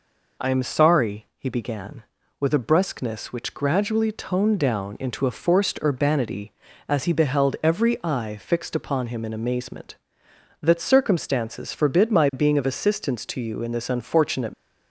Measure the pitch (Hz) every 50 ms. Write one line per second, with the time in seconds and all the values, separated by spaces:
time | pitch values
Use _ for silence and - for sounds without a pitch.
0 | _ _ _ _ _ _ _ _ 131 131 131 131 123 - - - 156 160 175 156
1 | 120 104 101 104 - _ _ _ - 131 117 123 107 - 113 104 92 - - 117
2 | - _ _ _ _ _ _ _ 143 127 131 135 113 - 156 170 190 - - -
3 | 131 117 110 107 - - - 117 - - _ - 143 139 151 190 208 208 220 220
4 | 220 220 214 - - - 185 185 202 220 214 175 147 127 113 101 98 101 104 -
5 | 135 127 - - 139 127 - - - - 175 190 202 - - - - 151 135 127
6 | 143 143 156 147 120 - 110 104 104 - _ _ _ - - - _ - 147 139
7 | - 175 156 156 156 135 131 147 139 139 127 - - 160 170 185 226 233 240 -
8 | - 170 147 123 110 110 107 104 - - 170 170 - - - 151 - - 143 131
9 | 123 113 120 113 113 110 110 110 113 123 123 123 123 - - 101 - - - _
10 | _ _ _ _ _ _ _ _ _ _ _ _ - 156 170 170 - - 262 269
11 | 262 - 190 160 - - 139 123 113 110 - - - - - - 151 139 131 170
12 | 214 226 226 170 151 139 - 131 151 147 147 143 123 135 127 - - 202 208 -
13 | - - 123 110 - - - 131 117 113 110 120 117 117 117 117 - - 127 123
14 | - - - 160 151 - - 135 120 110 - _ _ _ _ _ _ _